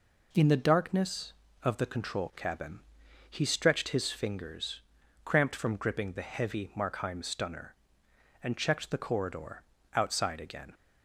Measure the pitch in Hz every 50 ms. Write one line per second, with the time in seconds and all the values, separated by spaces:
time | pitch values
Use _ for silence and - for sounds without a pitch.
0 | _ _ _ _ _ _ - 180 156 147 147 131 127 147 156 175 175 - - 190
1 | 190 - - - - - - _ _ _ _ _ - 131 110 - 123 - - 120
2 | 104 - - 104 87 - _ - - 90 82 - 80 76 98 - - - - -
3 | - - - - - - - - 147 - - - - 165 147 - - - - 127
4 | - - - - - 104 101 92 87 78 80 85 - - - - _ _ _ _
5 | _ _ _ _ _ - - 151 143 131 - - - 120 107 98 - 113 104 -
6 | 104 95 87 101 101 - - - 123 104 - 107 98 92 - 107 104 92 - -
7 | - 92 90 90 85 - - - 101 85 82 76 - - - _ _ _ _ _
8 | _ _ _ _ _ _ _ _ - 123 117 - - - 151 - - - - -
9 | - - 123 104 95 92 85 82 78 78 - - _ _ _ _ _ _ - 117
10 | 107 - - - 110 90 80 78 78 78 - 71 69 - - _ _ _ _ _